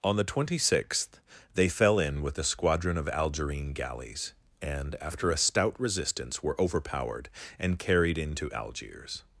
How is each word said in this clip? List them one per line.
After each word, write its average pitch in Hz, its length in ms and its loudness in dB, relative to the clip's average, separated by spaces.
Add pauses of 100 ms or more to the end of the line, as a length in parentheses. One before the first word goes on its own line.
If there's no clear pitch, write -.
On 101 120 4
the 104 80 4
twenty 139 520 0
sixth - 440 -2 (340)
they 92 160 4
fell 104 300 6
in 73 240 0
with 71 160 -2
a 76 40 -4
squadron 85 540 2
of 76 120 -2
Algerine 71 640 -2
galleys, 62 640 -8 (260)
and 71 360 -4
after 85 340 -2
a 76 80 2
stout - 420 2
resistance 95 640 -4
were - 180 0
overpowered 67 720 -2 (300)
and 90 180 2
carried 85 400 4
into 76 340 -4
Algiers. 57 720 -10 (180)